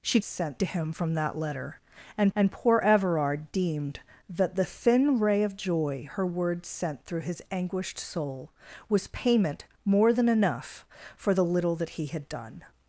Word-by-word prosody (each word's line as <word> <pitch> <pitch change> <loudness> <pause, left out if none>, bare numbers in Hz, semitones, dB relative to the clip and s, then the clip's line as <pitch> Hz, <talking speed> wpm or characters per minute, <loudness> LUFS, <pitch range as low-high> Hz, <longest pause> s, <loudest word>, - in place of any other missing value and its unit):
she 235 - +3
sent 165 -5 -5
to 195 - +2
him 160 -4 -3
from 160 0 -2
that 155 -1 -2
letter, 150 -4 -6 0.4
and 200 -2 +3
and 200 -2 +3
poor 230 +1 +3
Everard 160 -8 +2
deemed 150 -7 -2 0.3
that 185 0 -1
the 190 -1 +2
thin 255 +5 +3
ray 210 -1 +3
of 200 -2 -2
joy 155 -8 -2
her 195 -2 -1
words 175 -1 -2
sent 155 -8 -5
through 165 -2 -4
his 175 0 -7
anguished 185 0 -4
soul 140 -6 -6 0.4
was 200 -3 +2
payment 220 - +1 0.2
more 205 +3 +6
than 240 0 +3
enough 220 -3 0 0.3
for 200 -2 +1
the 185 -1 +4
little 175 -1 +1
that 165 -1 -4
he 155 -3 -5
had 150 -1 -7
done. - - -11
180 Hz, 170 wpm, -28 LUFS, 160-200 Hz, 0.4 s, more